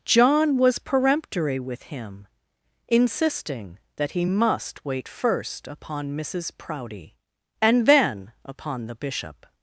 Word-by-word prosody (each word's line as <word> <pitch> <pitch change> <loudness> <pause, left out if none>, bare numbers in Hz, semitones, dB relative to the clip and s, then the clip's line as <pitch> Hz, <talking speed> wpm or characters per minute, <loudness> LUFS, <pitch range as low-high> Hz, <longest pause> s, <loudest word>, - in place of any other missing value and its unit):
John 285 +4 +5
was 255 -1 +4
peremptory 260 - 0
with 125 -1 -8
him, 105 - -11 0.6
insisting 225 - 0 0.2
that 145 0 -2
he 175 -1 -1
must 200 +2 0
wait 130 -2 -5
first - - -3
upon 145 -1 -7
Missus 165 +3 -5
Proudie 115 - -11 0.4
and 230 +2 +5
then 200 - +5
upon 135 -3 -8
the 120 - -9
bishop. 110 - -7
150 Hz, 120 wpm, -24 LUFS, -, 0.6 s, John